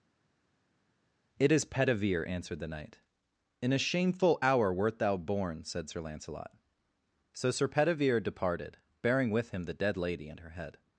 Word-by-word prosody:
"It 140 Hz, +2 st, +5 dB
is 155 Hz, -3 st, +5 dB
Pedivere," 105 Hz, -10 st, +1 dB
answered 90 Hz, 0 st, -6 dB
the 85 Hz, -, -7 dB
knight. 75 Hz, -2 st, -11 dB, 0.6 s
"In 125 Hz, +1 st, +1 dB
a 135 Hz, -, +3 dB
shameful 180 Hz, +6 st, +3 dB
hour 130 Hz, -8 st, +4 dB
wert 110 Hz, +4 st, 0 dB
thou 100 Hz, -1 st, +2 dB
born," 90 Hz, -2 st, -4 dB
said 85 Hz, -2 st, -7 dB
Sir 80 Hz, +3 st, -7 dB
Lancelot. 75 Hz, -2 st, -11 dB, 0.8 s
So 125 Hz, -1 st, 0 dB
Sir 140 Hz, +1 st, +1 dB
Pedivere 145 Hz, -4 st, +3 dB
departed, 90 Hz, -3 st, -4 dB, 0.2 s
bearing 125 Hz, 0 st, +3 dB
with 115 Hz, +2 st, -1 dB
him 90 Hz, -3 st, -6 dB
the 85 Hz, 0 st, -7 dB
dead 100 Hz, 0 st, -1 dB
lady 85 Hz, -4 st, -4 dB
and 80 Hz, +3 st, -15 dB
her 80 Hz, -1 st, -17 dB
head. 85 Hz, -1 st, -12 dB
100 Hz, 160 wpm, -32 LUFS, 85-130 Hz, 0.8 s, It